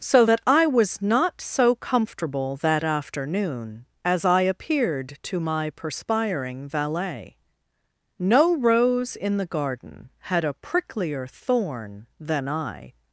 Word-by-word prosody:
So 250 -3 +7
that 225 0 +5
I 305 +6 +7
was 230 -8 +2
not 240 - +2
so 245 -2 +3
comfortable 165 - -2
that 155 +1 +1
afternoon 145 - -4 0.2
as 180 0 +1
I 185 0 +5
appeared 185 - -1
to 180 - -3
my 155 -1 -2
perspiring 155 - -4
valet: 155 +4 -4 0.8
no 270 - +5
rose 245 0 +3
in 200 0 -2
the 195 - -2
garden 130 - -6
had 175 -3 -1
a 145 -2 -1
pricklier 170 - -3
thorn 125 - -3
than 150 -3 -3
I. 110 - -6
170 Hz, 125 wpm, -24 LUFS, 140-225 Hz, 0.8 s, So